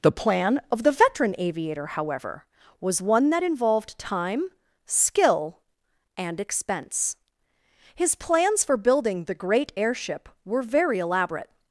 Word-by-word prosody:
The - - +6
plan 205 +4 +1
of 240 -1 -1
the 295 - +5
veteran 290 - +3
aviator, 160 -4 -5
however, 150 -4 -7 0.3
was 185 0 -1
one 225 +8 +4
that 340 +2 +1
involved 230 -11 0
time, 200 - -4 0.4
skill 185 - +3 0.6
and 175 0 -7
expense. 200 - -2 0.8
His 350 -2 +2
plans 360 +5 +3
for 275 -3 +2
building 225 - +1
the 190 - -5
great 215 +10 -1
airship 225 +5 -3 0.2
were 240 +7 -2
very 265 - +1
elaborate. 175 -2 -2
220 Hz, 130 wpm, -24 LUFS, 180-290 Hz, 0.8 s, The